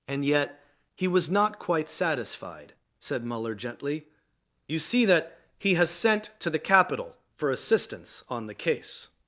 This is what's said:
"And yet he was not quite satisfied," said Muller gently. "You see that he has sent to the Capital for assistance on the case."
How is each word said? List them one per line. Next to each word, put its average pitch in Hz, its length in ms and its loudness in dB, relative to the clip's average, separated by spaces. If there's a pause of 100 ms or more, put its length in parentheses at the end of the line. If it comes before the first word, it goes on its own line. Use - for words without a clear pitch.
"And 139 180 -4
yet 143 340 0 (360)
he 185 120 -2
was 175 220 2
not 202 300 2
quite 160 300 -2
satisfied," 104 840 -4 (260)
said 127 240 -4
Muller 117 320 -4
gently. 139 520 -8 (600)
"You 160 120 -2
see 240 260 4
that 180 320 2 (200)
he 196 180 0
has 165 140 4
sent 214 500 4
to - 100 -2
the 151 100 -2
Capital 135 560 2 (220)
for 143 140 -2
assistance - 800 0
on 117 180 -6
the 107 80 -10
case." - 540 -4 (200)